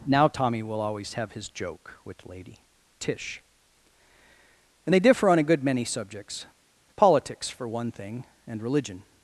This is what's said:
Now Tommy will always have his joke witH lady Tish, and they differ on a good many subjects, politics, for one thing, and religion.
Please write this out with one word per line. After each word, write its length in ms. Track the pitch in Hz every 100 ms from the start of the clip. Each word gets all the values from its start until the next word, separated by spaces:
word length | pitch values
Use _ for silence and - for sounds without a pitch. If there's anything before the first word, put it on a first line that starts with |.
| -
Now 200 | 139 151
Tommy 360 | - 127 117
will 180 | 110 107
always 320 | 107 107 101
have 200 | - 107
his 140 | 107 101
joke 520 | - 90 78 - - -
witH 200 | 92 -
lady 300 | 90 92 - _ _ _ _
Tish, 440 | - 127 - - _ _ _ _ _ _ _ _ _ _ _ _ _ _
and 100 | -
they 60 | 185
differ 300 | 220 254 202
on 80 | 170
a 60 |
good 180 | 151 160
many 220 | 135 127
subjects, 640 | 117 123 101 107 - - - _ _ _ _ -
politics, 520 | 202 143 - - -
for 200 | - 120
one 240 | 117 117
thing, 320 | - 101 120 - _
and 160 | - 110
religion. 440 | 113 143 113 92 - _